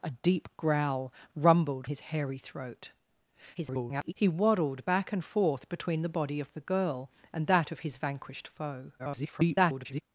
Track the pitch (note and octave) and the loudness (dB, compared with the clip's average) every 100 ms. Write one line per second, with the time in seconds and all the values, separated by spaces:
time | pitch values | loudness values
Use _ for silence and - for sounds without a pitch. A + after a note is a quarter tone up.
0 | D#3+ B2 E3+ F#3 - - D#3 D3 D3 C3 | -8 0 2 2 -2 -4 0 2 2 -2
1 | C3 - - D#3 D#3+ E3+ D3 C3 C3 C#3+ | -6 -12 -14 4 6 6 4 -4 -6 -8
2 | - D#3 C#3 C3+ - D3+ B2+ - - _ | -4 -4 -4 -6 -10 -10 -10 -12 -18 _
3 | _ _ _ _ - - C#3+ C3 A#2+ C#3 | _ _ _ _ -14 -10 -4 -4 -2 -4
4 | D3+ - G3 D#3+ G#3+ G#3 D3 C3+ - F#3 | -6 2 2 4 2 4 0 -2 0 0
5 | F#3+ G3 - G#3 F3+ C#3 - F3 - D#3+ | 0 -4 -2 2 2 2 -6 -6 -2 -2
6 | E3 E3 D3 D3 D3+ D#3 - F#3 F#3 B2+ | -2 -2 -2 -4 -6 -10 -2 0 0 -2
7 | C3 _ - - D#3 F#3 D3+ D#3+ D#3 - | -8 _ -10 -4 4 4 4 -4 -6 -4
8 | C#3+ C#3 - C3 - - D3 C3 C#3 _ | -4 -4 -10 -14 -16 -8 -6 -6 -12 _
9 | D3+ C#3 D3 - E3+ F3 F3 C3 B2 C#3 | -8 -6 -8 0 2 4 2 2 -6 -8
10 | _ | _